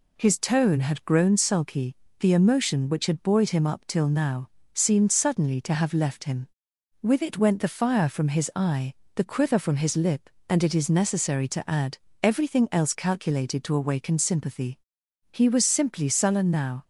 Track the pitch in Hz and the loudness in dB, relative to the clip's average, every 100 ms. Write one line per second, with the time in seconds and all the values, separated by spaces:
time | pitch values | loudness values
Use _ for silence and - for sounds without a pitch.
0 | _ _ 220 - - 262 247 139 135 151 | _ _ 0 0 0 2 4 2 0 -4
1 | - 160 185 202 - 185 147 143 127 - | 2 4 4 2 2 0 -2 -4 -6 -10
2 | - _ 190 175 190 269 - 143 135 156 | -20 _ 4 6 6 4 0 -2 -2 -2
3 | - 156 190 214 214 170 151 - - 170 | -2 -2 0 2 2 0 0 -2 -4 -2
4 | 147 151 147 127 131 - _ - - 208 | 0 0 -2 -4 -8 -18 _ -4 2 2
5 | 202 - 294 269 143 131 - 151 160 160 | 2 2 -2 0 -2 -2 -2 -2 0 0
6 | 151 - 147 127 127 _ _ _ _ _ | -2 -4 -6 -6 -8 _ _ _ _ _
7 | 214 269 320 180 214 202 185 - 240 247 | 0 0 -2 0 0 2 -4 -2 0 0
8 | 151 - 151 151 151 - 185 139 131 - | 0 0 -2 0 -2 -2 -2 -2 -6 -10
9 | - - 190 - 285 220 - 139 156 160 | -10 -6 -4 -2 0 0 0 -2 0 0
10 | 175 143 _ _ - 175 165 165 151 165 | -2 -2 _ _ -2 0 2 0 0 0
11 | 202 190 - 135 135 165 - 156 135 - | 0 -2 -2 -2 -4 -6 -4 -2 -4 -8
12 | _ _ 214 226 302 262 233 175 151 - | _ _ 0 0 -2 0 0 0 0 -2
13 | 180 185 - 143 127 139 - 147 139 139 | -4 -2 -2 -2 -2 -6 -2 -2 0 -4
14 | - 160 - 170 139 - 127 135 _ _ | -2 -2 0 -2 -4 -8 -8 -8 _ _
15 | _ _ _ - 247 247 - - 285 - | _ _ _ 0 2 4 0 0 -2 -2
16 | 143 - 196 196 185 160 135 127 | -2 0 0 2 0 0 -2 -6